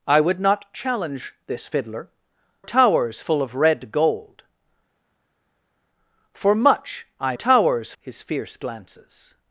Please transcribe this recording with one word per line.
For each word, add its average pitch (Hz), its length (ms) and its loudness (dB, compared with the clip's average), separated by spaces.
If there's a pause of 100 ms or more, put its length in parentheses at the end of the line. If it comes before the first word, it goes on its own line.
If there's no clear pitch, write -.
I 151 120 6
would 175 200 0
not 202 340 0
challenge 180 600 -6 (140)
this 123 200 -6
fiddler 120 420 -6 (520)
towers 165 600 2
full 151 200 0
of 123 140 -4
red 131 360 2
gold, 147 520 -2 (1900)
for 202 220 2
much - 520 0 (120)
I 131 180 -4
towers 156 680 2
his - 220 -12
fierce 139 340 -6
glances. - 840 -12 (140)